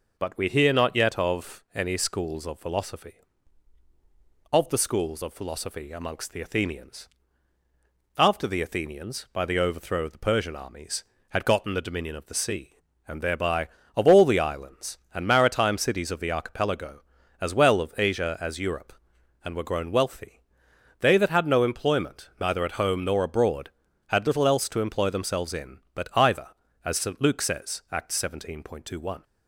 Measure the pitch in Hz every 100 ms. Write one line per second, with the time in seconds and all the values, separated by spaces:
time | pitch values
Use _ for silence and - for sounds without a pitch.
0 | _ _ 92 - 95 139 143 131 123 120
1 | 113 - 90 90 - - _ - 90 90
2 | - - 82 78 78 78 85 90 - 92
3 | - _ _ _ _ _ _ - _ _
4 | _ _ _ _ _ 151 165 131 - 104
5 | 82 78 85 - 90 82 95 - 73 85
6 | 82 80 - 87 80 113 95 71 64 -
7 | - _ _ _ _ _ _ _ _ _
8 | _ - 170 202 110 92 82 90 76 71
9 | 92 131 - 92 90 90 90 85 - 90
10 | 78 - 107 113 87 73 67 71 73 -
11 | _ _ _ 95 - 107 101 92 87 87
12 | 82 76 - - - 95 - _ _ _
13 | - 78 87 82 87 82 80 _ _ -
14 | 123 196 165 95 76 71 67 65 - -
15 | _ 87 92 127 127 - 107 104 - 95
16 | 85 90 85 82 - - 104 90 73 69
17 | _ _ _ _ 90 95 143 101 80 -
18 | 101 92 85 80 82 80 95 73 - -
19 | _ _ _ _ 90 85 82 87 82 113
20 | 135 - - _ _ _ _ _ _ _
21 | 127 190 202 170 160 131 120 120 147 147
22 | 80 - - _ 92 90 87 - 98 92
23 | 92 101 90 110 113 71 - _ _ _
24 | _ 104 113 143 139 135 - 117 107 107
25 | 98 95 92 92 85 85 65 65 _ -
26 | 90 - 131 98 - _ _ _ 87 85
27 | 104 - 139 - - 90 - - _ 87
28 | - - 87 78 - 78 - 78 - 87
29 | 85 80 _ _